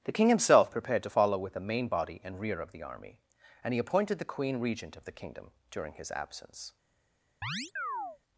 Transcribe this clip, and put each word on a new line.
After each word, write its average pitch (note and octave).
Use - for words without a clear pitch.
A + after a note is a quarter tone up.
The C3
king A3
himself D#3
prepared A2+
to G2+
follow G2+
with F#2+
the F2+
main A2
body E2+
and F#2
rear G2+
of D#2
the E2
army; G#1
and B2
he A#2
appointed G3
the -
queen C3+
regent A2+
of -
the F#2
kingdom -
during D#2
his -
absence. -